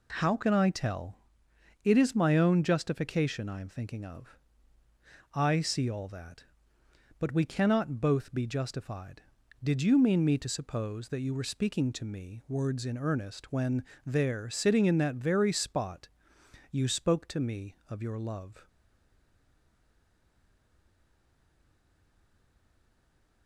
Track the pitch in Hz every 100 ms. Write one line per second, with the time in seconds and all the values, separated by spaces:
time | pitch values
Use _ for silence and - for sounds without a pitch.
0 | _ - 165 233 220 202 190 - 113 92
1 | 87 - _ _ _ _ _ _ 202 214
2 | 262 214 160 156 170 180 160 170 - 160
3 | 156 165 147 - 101 98 92 - 110 113
4 | 98 87 - - _ _ _ _ _ _
5 | - - _ 139 147 160 156 - 123 104
6 | 98 95 82 87 - _ _ _ _ _
7 | _ _ 156 151 156 - 202 220 165 127
8 | 151 139 - 127 120 139 131 135 - 101
9 | 95 - - _ _ - 131 139 175 277
10 | 247 180 156 143 127 - 143 120 107 107
11 | 120 135 131 131 131 - 208 - 131 -
12 | 107 101 92 110 - 135 135 131 123 120
13 | 147 143 98 - - 131 127 127 - -
14 | - 143 135 113 113 - 202 220 196 165
15 | 147 127 139 190 208 - - 147 98 87
16 | - _ _ _ _ - - 139 131 -
17 | - 170 - 160 120 107 98 _ _ 104
18 | 113 110 113 104 95 107 _ _ _ _
19 | _ _ _ _ _ _ _ _ _ _
20 | _ _ _ _ _ _ _ _ _ _
21 | _ _ _ _ _ _ _ _ _ _
22 | _ _ _ _ _ _ _ _ _ _
23 | _ _ _ _